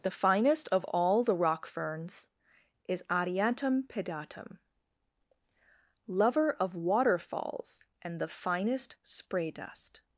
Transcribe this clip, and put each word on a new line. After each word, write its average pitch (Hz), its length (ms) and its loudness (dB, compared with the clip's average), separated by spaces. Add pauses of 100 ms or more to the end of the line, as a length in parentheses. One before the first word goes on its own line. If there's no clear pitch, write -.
The 190 80 0
finest 214 580 4
of 185 180 2
all 185 380 2
the 233 100 4
rock 165 320 0
ferns 160 640 -6 (600)
is 180 220 -2
Adiantum 220 760 0
pedatum, - 720 -8 (1500)
lover 240 460 4
of 185 200 -2
waterfalls 185 1080 0 (180)
and 170 160 -8
the 160 100 -4
finest 196 760 -2
spray - 480 -4
dust. - 500 -12 (160)